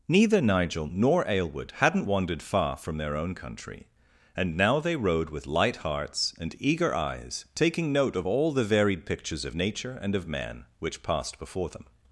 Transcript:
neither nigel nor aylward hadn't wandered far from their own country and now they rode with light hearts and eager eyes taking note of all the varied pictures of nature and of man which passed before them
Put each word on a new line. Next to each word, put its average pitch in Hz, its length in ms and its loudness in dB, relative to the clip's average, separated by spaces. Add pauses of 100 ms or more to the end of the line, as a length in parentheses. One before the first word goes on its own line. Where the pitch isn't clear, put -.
neither 202 340 6
nigel 87 500 2
nor 131 360 4
aylward 82 500 -2
hadn't 160 320 2
wandered 92 360 0
far 76 340 0
from 80 200 -8
their 76 200 -2
own 85 180 -4
country - 520 -14 (500)
and 90 200 0
now 113 240 4
they 165 160 -2
rode 82 340 2
with 71 160 -8
light 87 300 2
hearts - 640 -4
and 82 200 -6
eager 160 360 0
eyes 67 500 -6 (100)
taking 165 380 0
note 135 240 2
of 92 120 -2
all 139 260 2
the 131 120 2
varied 104 420 4
pictures 82 380 -6
of 69 120 -6
nature 107 480 -4
and 101 140 -2
of 87 120 -2
man 58 380 -6 (140)
which - 240 -6
passed - 360 -2
before 85 300 -6
them - 160 -14 (260)